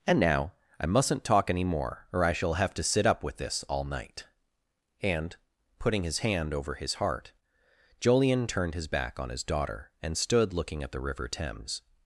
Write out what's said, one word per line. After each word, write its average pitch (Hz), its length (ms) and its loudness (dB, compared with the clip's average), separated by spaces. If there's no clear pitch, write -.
And 175 120 4
now 80 340 2
I - 60 -4
mustn't 127 380 2
talk 104 260 4
any 90 140 2
more, 73 480 -2
or 90 140 2
I 85 80 2
shall 85 200 0
have 92 220 0
to - 80 -4
sit - 220 2
up 104 180 4
with 71 140 -6
this - 320 -6
all 69 140 0
night." 69 420 -8
And, 85 360 -2
putting 107 260 0
his 80 160 -2
hand 82 340 0
over 71 200 -4
his - 220 -6
heart, 78 380 -4
Jolyon 127 480 4
turned 87 260 -2
his 82 140 -4
back 65 320 -4
on 65 100 -4
his 62 140 -6
daughter 69 480 -2
and 80 160 -4
stood 110 360 2
looking 80 280 -2
at 67 100 -6
the 65 80 -6
river 67 280 -4
Thames. - 560 -8